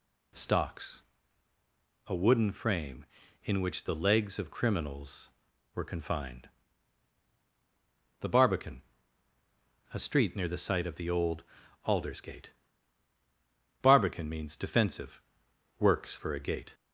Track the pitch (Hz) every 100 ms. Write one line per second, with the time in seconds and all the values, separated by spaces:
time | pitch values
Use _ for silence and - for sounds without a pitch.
0 | _ _ _ - - 92 71 - - -
1 | _ _ _ _ _ _ _ _ _ _
2 | - 90 98 123 104 - 113 90 71 65
3 | 67 - - _ - 98 92 - - 80
4 | 95 110 101 - 85 - 120 92 76 71
5 | 71 - - _ _ _ _ - 82 90
6 | - 78 67 62 - _ _ _ _ _
7 | _ _ _ _ _ _ _ _ _ _
8 | _ _ 92 127 127 95 - 67 _ _
9 | _ _ _ _ _ _ _ _ _ 110
10 | - 147 104 98 90 87 - 92 85 76
11 | 85 87 85 82 - - - _ - 98
12 | 78 - - 73 - _ _ _ _ _
13 | _ _ _ _ _ _ _ _ 131 135
14 | 95 - 78 80 76 - 78 120 104 -
15 | 67 - _ _ _ _ _ _ 104 82
16 | - - 78 71 69 76 - - _